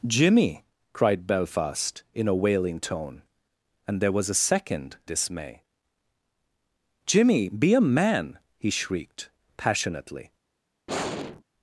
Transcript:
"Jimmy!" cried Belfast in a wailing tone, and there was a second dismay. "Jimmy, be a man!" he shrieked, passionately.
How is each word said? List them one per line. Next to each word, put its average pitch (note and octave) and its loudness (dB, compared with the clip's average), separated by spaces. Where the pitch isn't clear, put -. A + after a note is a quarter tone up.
"Jimmy!" C3+ 2
cried G2+ 2
Belfast F2 -2
in A2+ -2
a G2 2
wailing F#2 0
tone, D2 -8
and G2 -4
there G2+ 2
was G2 0
a G2+ -2
second E2 -2
dismay. D#2+ -8
"Jimmy, F#3 4
be B2 2
a C4 6
man!" C#3 2
he G#2+ -2
shrieked, - -6
passionately. E2 -4